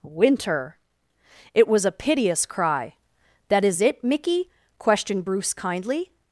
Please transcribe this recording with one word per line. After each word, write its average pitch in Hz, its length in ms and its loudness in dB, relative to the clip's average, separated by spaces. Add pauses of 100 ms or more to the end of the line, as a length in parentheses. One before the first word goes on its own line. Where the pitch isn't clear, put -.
"Winter!" 156 720 0 (760)
It 226 140 6
was 208 180 2
a 190 60 2
piteous 233 560 -2
cry. 147 480 -4 (540)
"That 202 140 4
is 185 180 0
it, 247 220 2
Mickey?" 339 480 -2 (280)
questioned 202 480 0
Bruce 190 320 -4
kindly. 202 560 -6 (200)